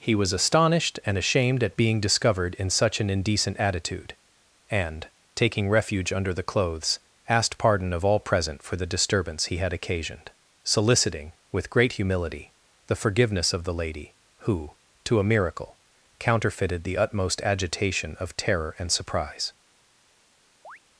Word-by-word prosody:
He 115 - +2
was 100 -3 +1
astonished 160 - +4
and 105 - 0
ashamed 125 - +3
at 115 - -1
being 110 -2 +3
discovered 95 -3 +2
in 95 -2 -4
such 110 +4 +3
an 105 -4 -1
indecent 95 0 0
attitude; 100 -5 -3 0.5
and, 85 -6 -3 0.3
taking 105 -4 +1
refuge 105 -3 +1
under 95 0 -2
the - - -6
clothes, 80 -3 0 0.3
asked 115 -1 +2
pardon 95 -5 +2
of 85 - -4
all 105 +1 +4
present 80 -9 -1
for - - -6
the 90 0 -6
disturbance 90 -3 +1
he 90 - -4
had 90 0 -2
occasioned; 85 -2 -6 0.3
soliciting, 105 -9 +3 0.2
with - - -4
great 120 0 +4
humility, 90 -8 -4 0.4
the - - 0
forgiveness 105 -6 +2
of 95 -3 -3
the 90 -1 -4
lady, 80 -3 -8 0.2
who, 75 -2 -3 0.3
to 115 - +2
a 100 +1 +1
miracle, 100 -8 0 0.4
counterfeited 100 -6 0
the 90 +1 -4
utmost 95 -3 0
agitation 100 -2 -1
of - - -8
terror 80 -2 -1
and 90 -2 -5
surprise. - - -1
95 Hz, 145 wpm, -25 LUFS, 90-110 Hz, 0.5 s, astonished